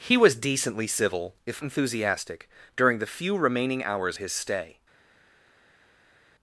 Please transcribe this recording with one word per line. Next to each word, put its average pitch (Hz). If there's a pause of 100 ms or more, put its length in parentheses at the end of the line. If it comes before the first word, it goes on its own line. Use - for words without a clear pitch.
He 247
was 208
decently 117
civil, 92 (100)
if -
enthusiastic, 113 (260)
during 123
the 104
few 190
remaining 131
hours 92
his 98
stay. 87 (1600)